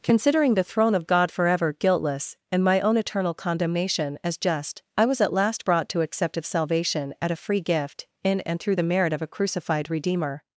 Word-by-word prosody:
Considering 265 +3 +4
the 185 - +3
throne 220 +3 +2
of 175 -3 -1
God 180 -1 +3
forever 175 -3 +1
guiltless, 150 -4 0 0.2
and 185 0 +2
my 190 0 +4
own 215 +3 +3
eternal 195 -6 -1
condemnation 170 -3 -1
as 170 -1 -2
just, 160 -5 -2
I 215 - +5
was 265 0 0
at 210 - +2
last 200 +2 0
brought 170 -3 +2
to 170 - 0
accept 165 +1 -3
of 165 - -4
salvation 160 -3 -1
at 170 +1 -2
a 170 - -2
free 200 +4 -2
gift, 155 -4 -3 0.2
in 195 0 +1
and 170 -1 -4
through 200 +2 0
the 175 -2 0
merit 175 -1 +2
of 155 - -4
a 160 - -4
crucified 170 -6 -2
Redeemer. 155 -3 -2
175 Hz, 205 wpm, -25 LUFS, 160-195 Hz, 0.2 s, I